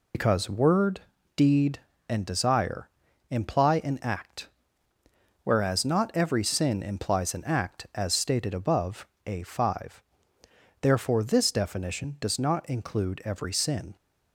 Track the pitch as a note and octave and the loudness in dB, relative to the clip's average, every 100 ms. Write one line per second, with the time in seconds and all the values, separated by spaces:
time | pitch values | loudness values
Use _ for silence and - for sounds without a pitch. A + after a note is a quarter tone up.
0 | _ - A#2 F#2 - G#2 C#3+ F3+ G3 F#3+ | _ 0 2 2 0 2 4 4 2 -2
1 | - _ _ - C#3+ C#3+ C#3+ C#3 _ _ | -14 _ _ 2 4 6 2 -2 _ _
2 | - A2 F#2 F#2 B2 B2+ F#2 - - _ | -4 -4 -2 -2 2 2 0 -6 -12 _
3 | _ _ _ B2 G#2+ - C#3+ D#3+ C#3+ C3+ | _ _ _ -4 0 2 4 4 -2 -4
4 | A#2+ G2+ - - - _ _ _ _ _ | -2 -4 -6 -18 -18 _ _ _ _ _
5 | _ _ _ _ - A2+ F#2+ F#2+ C3 F3 | _ _ _ _ 2 2 2 0 0 0
6 | A3+ E3 E3+ B2 G#2 - D3+ G2+ F2+ G2+ | 0 0 0 0 0 0 0 0 -4 -6
7 | - F#2+ F2+ F#2 A2+ D#3 F#2 - - - | 0 0 0 -6 -2 -2 -2 -8 -12 -4
8 | G2 - - B2+ G#2 F#2+ G2+ D3+ F2 A2 | -2 -2 0 0 0 -2 0 0 0 -8
9 | - _ - F#2 - - A#2 - - - | -18 _ -8 -8 -8 0 0 0 -10 -18
10 | _ _ _ _ - _ _ _ C#3 C3 | _ _ _ _ -20 _ _ _ 4 4
11 | - A#2 G#2+ A#3+ - A#2 G2 G2 F2+ - | 4 0 4 2 4 0 -2 -2 -6 -6
12 | C#3 C#3+ G#2 - C3+ E3+ - A2+ - A2 | -8 -6 -4 0 0 0 -2 -6 -2 -2
13 | F#2+ F#2+ G#2+ G2 F#2 - - B2 F#2 - | -2 -4 -6 -6 -4 -2 -2 -2 -6 -16
14 | _ _ _ | _ _ _